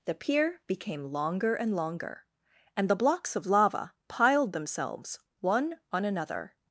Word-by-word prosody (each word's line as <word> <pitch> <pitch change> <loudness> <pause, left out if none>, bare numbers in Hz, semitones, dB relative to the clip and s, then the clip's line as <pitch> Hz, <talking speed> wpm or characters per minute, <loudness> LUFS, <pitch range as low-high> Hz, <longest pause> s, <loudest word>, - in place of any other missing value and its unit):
The - - -2
pier 310 +3 +1
became 150 -7 -5
longer 175 +10 0
and 220 -3 -1
longer, 165 0 -5 0.5
and 200 -1 +1
the 200 - +6
blocks 285 - +1
of - - -3
lava 205 +1 +4
piled 260 -1 +5
themselves 155 -2 -5 0.2
one 265 - 0
on 185 +3 0
another. 180 -7 -4
200 Hz, 145 wpm, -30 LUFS, 170-265 Hz, 0.5 s, the